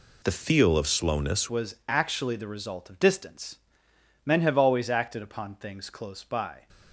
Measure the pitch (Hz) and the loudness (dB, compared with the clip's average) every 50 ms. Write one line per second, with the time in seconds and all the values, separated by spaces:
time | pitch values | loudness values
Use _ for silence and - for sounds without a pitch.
0 | _ - - - _ 98 95 - - - 160 156 120 90 80 76 76 - - - | _ -20 -20 -4 _ -4 -4 -4 -2 2 6 6 6 6 6 4 2 2 -2 0
1 | 85 82 76 73 71 71 101 - - - 117 117 117 - - _ _ - 117 147 | 0 0 0 0 0 -2 -2 -2 -2 -2 -4 -4 -4 -6 -12 _ _ -2 0 0
2 | 160 - - - 143 123 117 104 110 104 104 104 104 107 95 90 - - 92 - | 0 -2 -4 -6 -4 -4 -4 -6 -8 -10 -10 -10 -10 -10 -10 -10 -12 -16 -2 4
3 | - 196 190 - - 82 - - - - - _ _ _ _ _ _ _ _ _ | 4 4 4 4 -10 -16 -16 -14 -16 -16 -16 _ _ _ _ _ _ _ _ _
4 | _ _ _ _ _ 139 156 170 165 156 135 139 135 131 127 123 117 117 123 117 | _ _ _ _ _ 0 2 4 4 4 4 6 4 6 4 2 0 0 -2 -2
5 | 117 - - 113 104 104 - 113 104 101 98 _ - 104 95 98 - - - - | -2 -4 -8 -10 -10 -10 -10 -10 -10 -10 -12 _ -12 -12 -12 -12 -14 -16 -14 -12
6 | 117 101 95 - - _ 120 120 104 85 69 65 _ _ - _ _ - | -12 -12 -12 -16 -10 _ -4 -4 -4 -6 -10 -16 _ _ -20 _ _ -20